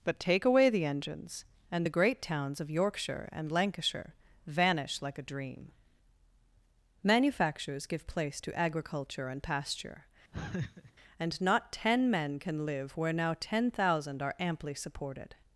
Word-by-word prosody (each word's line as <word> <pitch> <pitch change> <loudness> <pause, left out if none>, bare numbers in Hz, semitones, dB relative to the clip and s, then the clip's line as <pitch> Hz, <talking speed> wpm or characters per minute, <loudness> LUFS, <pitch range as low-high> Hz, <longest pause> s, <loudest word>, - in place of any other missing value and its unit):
But 170 - -1
take 185 +4 +3
away 265 +1 +9
the 205 -9 +1
engines, 145 +1 -5 0.2
and 170 -1 -1
the 170 - +1
great 185 - +4
towns 145 -2 -3
of 155 -2 -7
Yorkshire 190 +6 -1
and 155 -1 -7
Lancashire 175 -2 0 0.3
vanish 165 -2 +2
like 140 0 -7
a 145 -3 -10
dream. 135 -2 -9 1.3
Manufactures 190 - +3
give 165 -2 -5
place 150 -4 -4
to - - -8
agriculture 155 -5 -2
and 130 +2 -7
pasture, 140 -2 -4 1.1
and 165 0 -3
not 235 +6 +3
ten 240 +3 +3
men 145 -7 0
can 155 -1 -4
live 135 -2 -5
where 160 0 0
now 165 0 +1
ten 230 +3 +1
thousand 155 -9 +1
are 140 - -2
amply 160 -5 -3
supported. 140 -2 -9
160 Hz, 145 wpm, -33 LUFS, 145-185 Hz, 1.3 s, away